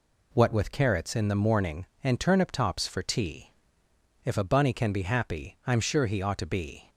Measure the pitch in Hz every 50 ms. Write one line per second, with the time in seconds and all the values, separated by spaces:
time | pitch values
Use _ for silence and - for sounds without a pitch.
0 | _ _ _ _ _ _ - 120 117 104 113 107 98 - - - 143 127 101 82
1 | - - - 120 107 101 101 101 101 110 113 104 95 85 73 - 90 _ _ _
2 | - 139 123 123 - 175 190 190 180 - - - 123 92 - - - - - 95
3 | 92 - - 139 107 80 69 - - - _ _ _ _ _ _ _ _ _ _
4 | _ _ _ _ _ 135 - 110 98 90 127 139 143 131 113 - 123 104 98 101
5 | 92 90 123 123 110 _ 87 78 67 - - _ _ - 123 117 - - - 156
6 | 131 95 107 98 92 101 98 - 101 78 107 95 80 69 90 - - - _